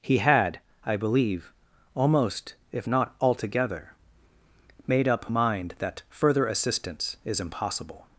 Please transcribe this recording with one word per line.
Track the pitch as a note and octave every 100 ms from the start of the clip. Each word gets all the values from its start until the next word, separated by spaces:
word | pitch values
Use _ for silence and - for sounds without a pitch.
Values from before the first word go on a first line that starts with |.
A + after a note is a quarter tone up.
He | - B2+
had, | B2 C#3 F#2 - _ _
I | - G#2
believe, | G#2+ B2+ A2+ F#2 - _ _ _ _
almost | C#3 C#3 D#3 A2+ - - - _
if | B2 -
not | B2+ A#2+ _
altogether, | C3 A#2+ G#2 B2 B2+ E2+ - - _ _ _ _ _ _ - - -
made | C3 C3
up | A#2 -
mind | A#2 A#2 G2+ F2 -
that | F#2+ - -
further | - D3+ C#3 A#2
assistance | G#2+ B2+ - F2+ D#2+ - -
is | - G2
impossible. | F2+ - G2+ - D#2 - -